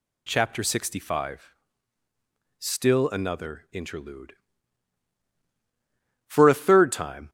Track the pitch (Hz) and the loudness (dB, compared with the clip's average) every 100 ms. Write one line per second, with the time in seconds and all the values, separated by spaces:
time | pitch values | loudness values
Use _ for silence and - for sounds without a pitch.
0 | _ _ - 123 113 - 101 - - 95 | _ _ -6 -2 -2 -4 -6 -4 -6 -10
1 | - 78 69 67 - _ _ _ _ _ | -6 -6 -6 -12 -20 _ _ _ _ _
2 | _ _ _ _ _ _ - - 127 127 | _ _ _ _ _ _ -10 0 2 4
3 | 131 98 95 85 82 76 _ 95 80 82 | 0 -2 -6 -6 -10 -14 _ -14 -12 -14
4 | 71 67 65 _ _ _ _ _ _ _ | -14 -18 -20 _ _ _ _ _ _ _
5 | _ _ _ _ _ _ _ _ _ _ | _ _ _ _ _ _ _ _ _ _
6 | _ _ _ - 151 139 - 190 156 - | _ _ _ 6 6 6 4 6 4 0
7 | 76 67 73 | -10 -12 -18